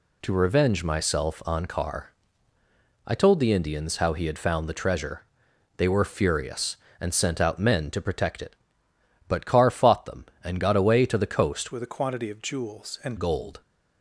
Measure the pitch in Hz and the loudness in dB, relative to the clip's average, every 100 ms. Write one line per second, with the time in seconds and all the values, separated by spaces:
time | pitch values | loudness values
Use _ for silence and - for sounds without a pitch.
0 | _ _ - 92 90 139 143 92 80 78 | _ _ -2 2 2 4 2 0 -2 -2
1 | - 78 78 - - 82 87 - 73 - | 0 -2 -2 -4 -4 -4 -4 -4 -4 -6
2 | - _ _ _ _ _ _ _ _ _ | -12 _ _ _ _ _ _ _ _ _
3 | - - 196 190 117 98 76 76 80 - | -6 4 4 6 4 2 0 -4 -6 -2
4 | 85 80 80 78 - 82 80 - 95 87 | 0 0 -4 -2 -2 -2 -4 -4 -2 -2
5 | 73 76 _ _ _ _ _ - 90 98 | -4 -10 _ _ _ _ _ -2 2 2
6 | 98 - 92 78 65 - - - _ _ | 0 2 2 2 -4 -8 -8 -8 _ _
7 | 87 - 90 82 82 - 107 98 76 101 | -4 0 0 2 0 2 2 2 -2 -6
8 | 98 - 82 - 82 _ _ _ _ _ | -6 -2 -4 -4 -16 _ _ _ _ _
9 | _ _ _ 87 - 123 123 - 123 104 | _ _ _ -4 4 4 4 6 4 4
10 | - - - _ - 90 92 104 98 117 | -2 -16 -20 _ -8 -2 2 4 4 4
11 | 127 107 101 - 80 - - 120 120 - | 2 0 0 0 0 -2 -10 -10 -10 -6
12 | 135 127 113 107 - 139 117 104 - - | -4 -4 -8 -8 -8 -8 -8 -10 -14 -10
13 | 135 110 87 73 - - _ _ _ _ | -10 -6 -2 -2 -6 -16 _ _ _ _